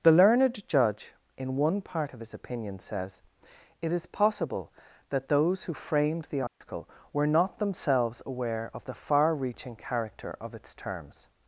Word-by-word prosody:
The 165 - +10
learned 220 +6 +7
judge, 115 -8 +2 0.2
in 130 0 -3
one 160 +8 +2
part 160 -6 -3
of 125 - -13
his 115 - -8
opinion, 110 -6 -7
says: 95 -1 -5 0.6
"It 165 +1 0
is 175 0 0
possible 200 - +1 0.4
that 135 -1 -1
those 165 +6 +3
who 170 - -4
framed 150 +3 0
the 140 - 0
article 125 -2 -6 0.3
were 145 0 +3
not 165 +8 +3
themselves 135 - +1
aware 115 -3 -3
of - - -10
the 130 -3 -7
far 150 +8 +3
reaching 125 -3 -5
character 115 -2 -4
of - - -8
its - - -2
terms. - - -7
145 Hz, 160 wpm, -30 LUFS, 120-165 Hz, 0.6 s, The